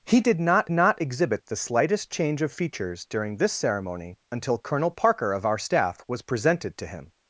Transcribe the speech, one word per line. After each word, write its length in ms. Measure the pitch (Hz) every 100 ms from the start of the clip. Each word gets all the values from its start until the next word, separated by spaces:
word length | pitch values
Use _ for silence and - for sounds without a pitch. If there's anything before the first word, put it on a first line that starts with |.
He 160 | - 247
did 180 | 233 170
not 320 | 165 190 -
not 320 | 170 185 -
exhibit 440 | 147 127 165 107
the 100 | -
slightest 560 | 107 - 120 156 202 -
change 300 | - 151 147
of 100 | 151
features 540 | - 170 - 92 87
during 320 | - 113 107 104
this 160 | 208
ceremony 640 | - 127 101 95 87 87 87 _
until 260 | 120 131 117
Colonel 340 | - 143 170
Parker 420 | 175 226 226 104
of 120 | 98
our 120 | 107 110
staff 460 | - 160 92 - -
was 140 | 120
presented 560 | - 120 139 170 101 -
to 100 | 85
him. 240 | 85 76 _